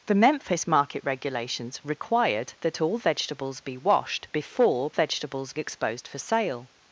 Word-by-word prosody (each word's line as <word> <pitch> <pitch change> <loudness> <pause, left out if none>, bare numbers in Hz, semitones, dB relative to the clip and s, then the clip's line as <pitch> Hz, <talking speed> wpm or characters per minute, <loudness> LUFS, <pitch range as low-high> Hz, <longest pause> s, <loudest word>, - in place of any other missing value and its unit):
The 210 - +4
Memphis 225 - +4
market 145 -4 +2
regulations 130 -2 -3
required 225 +11 0
that 165 0 -2
all 160 +8 +2
vegetables 145 - -1
be 130 -2 -8
washed 200 +11 +2
before 150 - +2
vegetables 135 -3 -1
exposed 125 -5 -4
for 140 - -9
sale. 130 - -1
150 Hz, 130 wpm, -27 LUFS, 130-180 Hz, -, The